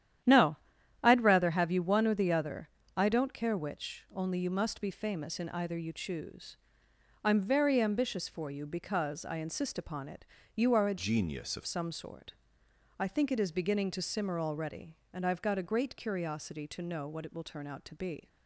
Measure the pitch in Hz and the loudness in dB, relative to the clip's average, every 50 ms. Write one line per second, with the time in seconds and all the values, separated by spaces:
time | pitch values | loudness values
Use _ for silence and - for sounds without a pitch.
0 | _ _ _ _ _ 240 262 254 175 147 156 - _ _ _ _ _ _ _ _ | _ _ _ _ _ 8 8 10 8 6 2 -6 _ _ _ _ _ _ _ _
1 | - 240 254 247 226 214 190 180 180 170 156 185 175 160 180 180 170 175 202 214 | 6 6 6 8 8 6 6 8 6 4 2 2 2 2 2 0 2 4 2 4
2 | 220 220 214 190 196 175 165 160 151 151 - - 151 _ _ _ _ _ _ - | 4 2 2 2 2 2 2 0 0 -2 -8 -10 -12 _ _ _ _ _ _ 2
3 | 196 208 208 240 262 262 - - 226 233 220 180 151 147 - - - - - - | 2 4 4 2 0 0 -4 -4 -2 0 0 0 -2 -6 -6 -8 -10 -12 -12 -14
4 | - _ - 190 185 185 180 180 180 180 185 190 214 226 - - - 196 - - | -18 _ -6 -4 -2 0 0 0 -2 -2 0 0 -2 -2 -4 -4 -6 -6 -6 -4
5 | - 214 202 165 151 - - - 170 165 - 170 175 170 170 170 165 160 160 - | -6 -4 -4 -4 -6 -6 -6 -6 -6 -6 -4 -4 -4 -4 -4 -6 -6 -8 -8 -8
6 | - - 180 160 - - - - - - - _ _ _ _ _ _ _ _ _ | -8 -6 -6 -6 -6 -10 -14 -16 -18 -20 -20 _ _ _ _ _ _ _ _ _
7 | _ _ _ _ - 214 208 214 190 202 262 285 294 285 269 247 220 214 208 202 | _ _ _ _ 2 2 4 4 4 4 4 4 4 4 4 4 2 2 2 0
8 | 254 240 - 180 - - - 165 156 139 143 143 147 147 160 170 - - 208 180 | 0 0 -2 -6 -8 -6 -8 -6 -6 -4 -4 -6 -6 -6 -6 -6 -4 -2 0 0
9 | 156 147 147 147 - - 165 160 160 160 - - 285 - - - - - 156 143 | 0 0 -4 -6 -6 -6 -4 -4 -4 -6 -4 -4 -4 -4 -4 -8 -6 -6 -8 -8
10 | 135 151 156 - - _ - - - _ _ - 226 254 240 220 202 208 202 175 | -8 -8 -12 -16 -18 _ -20 -20 -20 _ _ 2 4 4 6 6 4 4 0 -2
11 | 95 - 226 226 92 - 69 - - - - - - - - 180 170 170 160 - | 0 2 2 2 2 2 -2 -4 -6 -8 -10 -8 -8 -6 -4 -4 -4 -4 -6 -8
12 | - - - 65 - - _ _ _ _ _ _ _ _ _ _ _ _ _ - | -12 -12 -14 -16 -18 -20 _ _ _ _ _ _ _ _ _ _ _ _ _ -4
13 | 190 190 - 302 294 254 277 220 202 175 156 185 170 190 208 208 196 185 - 185 | -4 -2 0 0 2 2 2 0 0 0 0 -2 0 0 0 0 0 -2 -2 -4
14 | 175 - - 220 208 190 175 170 160 156 151 151 160 147 - - - 165 160 _ | -6 -4 -4 -4 -2 -2 -2 -2 -2 -2 -2 -4 -4 -6 -6 -10 -14 -16 -20 _
15 | _ _ - 185 180 180 185 175 - 214 202 190 180 - 214 226 277 262 - - | _ _ -8 -2 0 0 0 0 0 -2 -2 -2 -2 0 0 -2 0 -2 -6 -8
16 | - 226 196 180 170 160 151 151 - - 151 156 147 147 - - 175 170 175 156 | -6 -4 -4 -2 -4 -4 -6 -8 -10 -12 -10 -10 -10 -10 -8 -8 -6 -6 -4 -6
17 | 143 147 156 160 156 151 - 165 160 - - 151 143 143 139 - _ - 156 - | -6 -6 -8 -8 -10 -8 -10 -10 -10 -8 -10 -10 -8 -8 -10 -10 _ -16 -10 -8
18 | 185 180 156 - - _ _ _ _ | -6 -6 -6 -8 -12 _ _ _ _